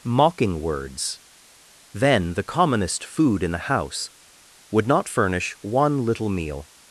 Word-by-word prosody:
Mocking 125 - +3
words! 70 -5 -4 0.7
then 125 -11 +3
the 100 - -3
commonest 120 - +1
food 110 -12 +1
in 90 - -1
the 85 - -5
house - - -1 0.6
would 110 +1 +2
not 145 +7 +3
furnish 90 -3 0
one 135 +5 +1
little 115 -1 -1
meal. 75 -7 -6
105 Hz, 130 wpm, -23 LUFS, 85-135 Hz, 0.7 s, Mocking